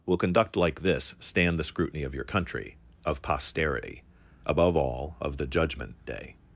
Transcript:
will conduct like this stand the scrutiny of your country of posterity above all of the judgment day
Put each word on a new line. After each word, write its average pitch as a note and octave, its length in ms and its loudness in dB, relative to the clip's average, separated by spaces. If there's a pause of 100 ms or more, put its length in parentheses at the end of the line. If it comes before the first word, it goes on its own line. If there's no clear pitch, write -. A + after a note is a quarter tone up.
will F#2 120 2
conduct G2+ 400 2
like F2 240 2
this D#2+ 380 2
stand F2 400 2
the D#2 40 0
scrutiny D#2 400 -2
of C2+ 120 -6
your C2 80 -6
country - 540 -4 (280)
of D2+ 160 -2
posterity - 840 -2 (440)
above E2+ 280 4
all C2+ 460 0
of D2 160 -4
the C#2+ 80 -2
judgment C#2 600 -2
day G1+ 320 -10 (180)